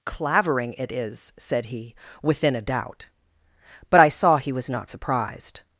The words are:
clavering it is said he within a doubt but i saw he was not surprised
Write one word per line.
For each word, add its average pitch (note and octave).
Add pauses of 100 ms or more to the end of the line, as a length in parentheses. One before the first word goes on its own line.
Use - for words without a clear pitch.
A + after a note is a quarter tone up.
clavering D3
it B2+
is A#2
said A#2+
he A#2 (260)
within D3
a A2+
doubt - (800)
but F#3+
i D#3
saw D#3+
he C#3
was B2+
not A#2
surprised - (180)